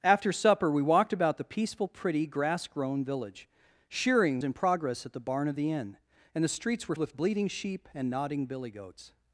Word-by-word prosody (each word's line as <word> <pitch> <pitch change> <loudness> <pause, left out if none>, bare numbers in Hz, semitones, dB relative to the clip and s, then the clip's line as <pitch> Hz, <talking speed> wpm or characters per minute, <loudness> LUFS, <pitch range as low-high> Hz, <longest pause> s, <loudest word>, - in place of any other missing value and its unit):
After 200 +2 +6
supper 195 -3 +5
we 145 0 +3
walked 165 +9 +5
about 165 -7 +2
the - - -5
peaceful, 215 -1 -3
pretty, 165 -4 -1
grass 150 +3 -1
grown 135 -1 -3
village. 125 -8 -7 0.4
Shearing 205 - +3
in 135 -2 -1
progress 145 -7 0
at 130 - -13
the - - -8
barn 130 +4 -2
of 145 -1 -3
the 150 +1 0
inn, 110 -11 -6 0.4
and 160 - -1
the 160 - +2
streets 235 -1 -3
were 165 - -1
with 150 -3 -4
bleating 200 +5 +1
sheep 190 0 -6
and 130 -3 -3
nodding 140 +1 -2
billy 130 -3 -8
goats. 100 -4 -16
150 Hz, 200 wpm, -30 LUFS, 135-185 Hz, 0.4 s, After